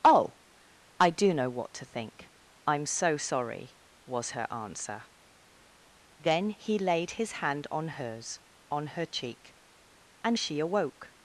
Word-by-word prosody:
"Oh, - - +9 0.6
I 180 - +10
do 185 +3 +5
know 130 -5 +1
what 120 -1 -6
to - - -9
think. 120 -3 -9 0.4
I'm 150 0 +3
so 160 +1 +3
sorry," 130 -3 -2 0.3
was 120 -2 -3
her - - -3
answer. - - -6 1.2
Then 165 +5 +3
he 215 0 -1
laid 175 -2 +2
his 225 -2 -3
hand 145 -2 -1
on 155 +1 -2
hers, 115 -6 -7 0.3
on 145 +1 -1
her 165 +4 -4
cheek, 125 -7 -6 0.7
and 230 0 +3
she 150 -7 0
awoke. 185 +7 0
150 Hz, 140 wpm, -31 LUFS, 130-175 Hz, 1.2 s, I